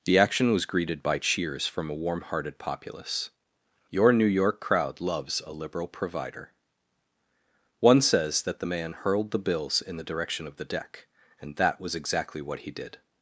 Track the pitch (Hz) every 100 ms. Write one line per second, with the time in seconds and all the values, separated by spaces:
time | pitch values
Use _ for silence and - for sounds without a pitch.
0 | - 92 101 - 123 101 - 92 82 80
1 | 76 73 - - 82 69 - - 78 76
2 | 82 85 - 80 76 - - 71 - -
3 | - - - _ _ _ _ _ _ 92
4 | 113 117 107 95 95 - - 92 71 -
5 | 87 80 67 - - 78 78 85 87 -
6 | 92 82 65 - - _ _ _ _ _
7 | _ _ _ _ _ _ _ _ 117 135
8 | 135 90 76 - - - 87 87 82 82
9 | 98 101 107 104 95 82 71 - - 82
10 | 78 82 82 - 78 71 76 87 - -
11 | _ _ _ _ 73 73 92 - 90 82
12 | 73 85 80 78 71 73 - 71 64 -
13 | _ _